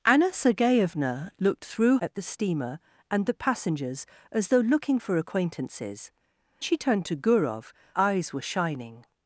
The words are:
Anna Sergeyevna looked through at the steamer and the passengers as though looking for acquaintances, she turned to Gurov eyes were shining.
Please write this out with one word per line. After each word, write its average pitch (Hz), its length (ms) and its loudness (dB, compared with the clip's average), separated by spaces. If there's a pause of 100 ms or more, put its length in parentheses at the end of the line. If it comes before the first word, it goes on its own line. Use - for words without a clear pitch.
Anna 311 300 4
Sergeyevna 185 1040 0
looked 190 240 0
through 247 380 2
at - 140 -6
the 196 80 -8
steamer 151 560 -4 (320)
and 202 160 0
the 240 60 0
passengers 143 720 -4 (240)
as 214 160 -2
though 247 140 4
looking 262 400 2
for 185 180 -2
acquaintances, 151 960 -4 (500)
she - 160 0
turned 202 280 0
to 165 100 -4
Gurov 143 560 0 (260)
eyes 190 360 0
were - 120 -6
shining. 123 600 -4 (200)